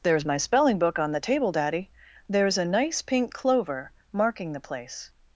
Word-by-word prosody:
"There's 160 -4 +3
my 145 -1 0
spelling 245 - +4
book 170 0 +2
on 155 -1 0
the 150 - -1
table, 250 - +1
Daddy. 165 +3 -2 0.4
There's 200 -1 +3
a 180 - +1
nice 240 - +1
pink 250 -3 0
clover 205 - 0 0.2
marking 210 -6 -1
the 140 - -8
place." 125 -2 -10
190 Hz, 180 wpm, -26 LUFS, 150-235 Hz, 0.4 s, spelling